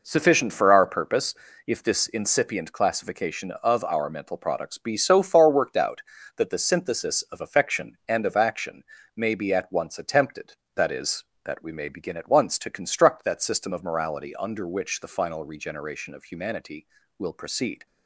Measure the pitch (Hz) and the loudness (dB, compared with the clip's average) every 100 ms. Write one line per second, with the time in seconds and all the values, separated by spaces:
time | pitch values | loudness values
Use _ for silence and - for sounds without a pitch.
0 | - 156 175 160 113 - 98 98 90 - | 0 4 6 4 2 4 8 8 8 0
1 | 80 123 - - - - - 107 - 104 | -2 -2 -2 -10 -20 -14 -6 -2 0 0
2 | - 113 101 - 117 101 80 - 98 - | -2 -4 0 0 0 -4 -8 0 0 0
3 | - - 87 - 92 - 113 120 80 80 | -10 -6 -6 -6 -10 -2 0 0 0 -2
4 | 73 76 - 85 - 64 - - 117 110 | -2 -8 -10 -6 -4 -4 -8 -10 -8 -4
5 | - 185 190 170 156 139 123 - 58 - | 4 4 6 8 8 6 2 0 0 -4
6 | - - - - 110 - - 175 175 117 | -18 -20 -20 -4 -2 -2 0 0 0 -4
7 | 78 - - - 80 143 - - 57 _ | -2 -4 -6 -12 0 0 2 -4 -6 _
8 | - 113 101 101 110 - - - _ - | -4 -2 2 2 2 0 -12 -14 _ -20
9 | _ - 113 104 101 92 - 90 80 - | _ -4 -2 0 0 0 0 -4 -4 -10
10 | 82 143 135 - - _ _ - 80 65 | 0 0 0 -6 -18 _ _ -2 -2 0
11 | 71 - _ _ - - 80 80 73 82 | -6 -6 _ _ -12 -10 -10 -10 -10 -10
12 | 92 85 - 143 101 - - - 87 - | -12 -12 2 2 2 -4 -8 -10 -8 4
13 | 165 - - 85 - 107 101 87 87 82 | 4 4 -6 -4 -4 -4 -4 -6 -2 -2
14 | 80 73 71 - 101 107 87 95 92 - | -2 -6 -10 -8 -8 -6 -6 -6 -4 -8
15 | - - 85 80 76 78 - 76 76 71 | -8 -4 -4 -4 -10 -10 -10 -8 -10 -10
16 | - 69 - 85 98 98 - 76 _ _ | -12 -16 -16 -10 -8 -8 -10 -16 _ _
17 | _ _ 90 - 80 - 120 - - _ | _ _ -10 -8 -10 -6 -6 -8 -18 _